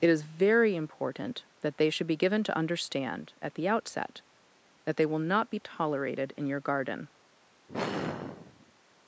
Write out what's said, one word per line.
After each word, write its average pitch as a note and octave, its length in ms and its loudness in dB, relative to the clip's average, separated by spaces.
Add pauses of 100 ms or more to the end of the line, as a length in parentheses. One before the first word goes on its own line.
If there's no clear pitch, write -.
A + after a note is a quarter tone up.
It E3+ 80 6
is D#3+ 140 4
very G3 520 4
important D3+ 680 -6 (160)
that D3+ 160 -2
they D#3 140 6
should E3 160 -2
be D#3+ 80 2
given F#3+ 280 2
to - 140 -2
understand, C#3 840 -2
at D#3 140 -6
the D#3 140 -2
outset, - 560 -4 (600)
that D#3 140 -2
they D#3+ 80 6
will D#3 140 0
not F3+ 320 2
be G#3 80 -4
tolerated C#3 760 -2
in D3 120 -4
your C#3 120 -2
garden. C#3 500 -4 (2000)